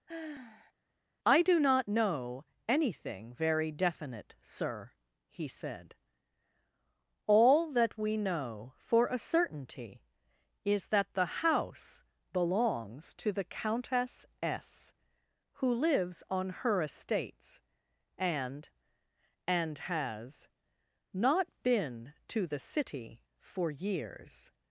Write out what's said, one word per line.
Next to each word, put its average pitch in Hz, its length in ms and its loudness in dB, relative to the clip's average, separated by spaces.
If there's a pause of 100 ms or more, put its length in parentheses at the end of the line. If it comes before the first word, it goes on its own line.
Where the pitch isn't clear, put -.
(1300)
I 277 160 6
do 339 180 4
not 269 280 4
know 151 600 0 (200)
anything 131 680 -2
very 160 380 0
definite, 151 720 -2
sir," 117 520 -6 (360)
he 156 200 -6
said." 104 480 -10 (1300)
All 269 460 8
that 240 240 2
we 214 220 0
know 131 580 -4
for 233 300 4
a 247 100 -2
certainty 139 840 -2 (600)
is 202 260 0
that 202 260 2
the 180 260 0
house - 640 0 (300)
belongs 170 800 0
to - 180 -2
the 185 120 -2
Countess 247 840 -2 (160)
S, - 500 -6 (600)
who 254 200 0
lives 233 560 0
on 190 220 -2
her 196 320 0
estates - 800 -4 (560)
and 147 500 -2 (800)
and 165 320 0 (100)
has 131 600 -4 (640)
"not 269 340 2 (140)
been 143 500 0 (140)
to 196 200 -2
the 143 120 -4
city 117 640 -6 (160)
for 175 320 -2
years. 147 800 -6 (200)